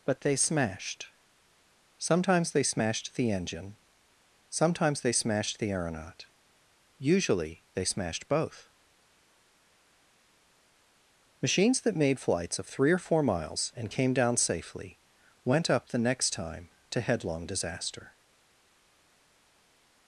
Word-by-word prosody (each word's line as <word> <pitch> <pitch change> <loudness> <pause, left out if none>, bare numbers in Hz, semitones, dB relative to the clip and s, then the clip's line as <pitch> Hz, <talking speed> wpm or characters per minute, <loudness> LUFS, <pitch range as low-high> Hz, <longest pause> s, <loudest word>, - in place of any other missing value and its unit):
But 135 -2 -1
they 145 -2 +2
smashed. 130 - 0 0.9
Sometimes 175 0 +3
they 145 - +3
smashed 110 -2 0
the 120 -4 +1
engine, 95 +1 -6 0.7
sometimes 155 -3 +1
they 125 - +2
smashed 110 -3 +1
the 110 - -2
aeronaut, 85 -4 -7 0.7
usually 145 - +1
they 95 - -2
smashed 90 -4 -2
both. - - -2 2.7
Machines 200 - +4
that 235 -7 0
made 135 -4 +3
flights 85 0 -1
of 95 - -10
three 135 - +3
or 180 - +3
four 165 -2 +2
miles 90 - -1
and 115 -4 -8
came 130 +5 +1
down 120 -2 +3
safely, - - -1 0.5
went 150 +7 +3
up - - +1
the 125 - -2
next 125 +3 +2
time 80 +1 -8 0.2
to - - -1
headlong 85 0 -3
disaster. - - -5
125 Hz, 115 wpm, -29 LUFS, 95-150 Hz, 2.7 s, Machines